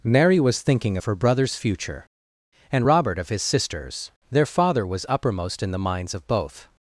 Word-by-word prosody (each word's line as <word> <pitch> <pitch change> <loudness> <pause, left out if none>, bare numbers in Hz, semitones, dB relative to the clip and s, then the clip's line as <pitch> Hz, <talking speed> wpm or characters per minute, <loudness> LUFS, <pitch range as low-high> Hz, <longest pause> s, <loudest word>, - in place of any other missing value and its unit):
Mary 150 +10 +6
was 125 -5 +2
thinking 115 -8 +1
of 90 - -5
her 105 - -2
brother's 125 +5 +2
future, 100 - -5 0.6
and 130 -2 +1
Robert 155 - +4
of 90 -3 -6
his - - -3
sister's. - - -2 0.2
Their 145 +3 +4
father 175 - +1
was 95 0 -6
uppermost 115 -10 -2
in 95 -3 -3
the 95 - -4
minds 90 -1 -4
of 85 -8 -10
both. - - -3
115 Hz, 185 wpm, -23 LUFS, 95-135 Hz, 0.6 s, Mary